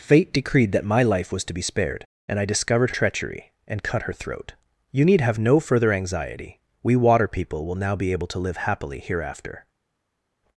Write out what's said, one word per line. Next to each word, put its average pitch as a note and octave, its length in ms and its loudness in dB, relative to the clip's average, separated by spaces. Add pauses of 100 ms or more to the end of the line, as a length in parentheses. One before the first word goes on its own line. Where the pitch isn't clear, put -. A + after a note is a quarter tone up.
Fate D#3 320 4
decreed B2+ 380 2
that - 120 -2
my A2 200 2
life G2 280 0
was F#2+ 120 -6
to - 100 -8
be F2 80 -6
spared, - 440 -4 (220)
and G2+ 120 -2
I G2+ 60 0
discovered A#2+ 460 0
treachery, - 640 -4 (120)
and G#2 160 -6
cut - 200 -4
her - 100 -6
throat. - 400 -10 (400)
You C#3 140 4
need F#3 160 6
have A2+ 180 0
no B2+ 220 4
further A2+ 320 2
anxiety; F2+ 680 -6 (240)
we A#2 100 2
Water A#2 320 6
people D#2+ 400 -6
will F2 100 -6
now G2 200 -2
be F#2 160 -2
able F2 160 -2
to F#2+ 120 -6
live F2+ 180 -4
happily D2 420 -6
hereafter..." - 640 -8 (960)